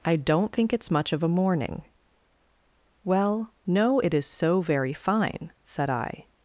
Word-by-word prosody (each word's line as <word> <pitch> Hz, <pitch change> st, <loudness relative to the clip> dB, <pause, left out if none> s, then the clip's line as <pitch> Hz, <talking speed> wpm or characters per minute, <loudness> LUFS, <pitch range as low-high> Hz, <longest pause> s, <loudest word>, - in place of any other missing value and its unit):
I 165 Hz, 0 st, +3 dB
don't 160 Hz, +8 st, +1 dB
think 230 Hz, -1 st, +1 dB
it's 235 Hz, -3 st, -2 dB
much 150 Hz, -2 st, +1 dB
of 160 Hz, +1 st, -1 dB
a -, -, +3 dB
morning." 180 Hz, -2 st, 0 dB, 1.2 s
"Well, 205 Hz, +4 st, 0 dB
no 220 Hz, +8 st, +3 dB
it 170 Hz, -9 st, +1 dB
is 145 Hz, -2 st, +1 dB
so 170 Hz, +2 st, +1 dB
very 140 Hz, -6 st, 0 dB
fine," 190 Hz, +1 st, -2 dB
said 140 Hz, -2 st, -4 dB
I. 120 Hz, -4 st, -5 dB
175 Hz, 160 wpm, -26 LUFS, 155-205 Hz, 1.2 s, I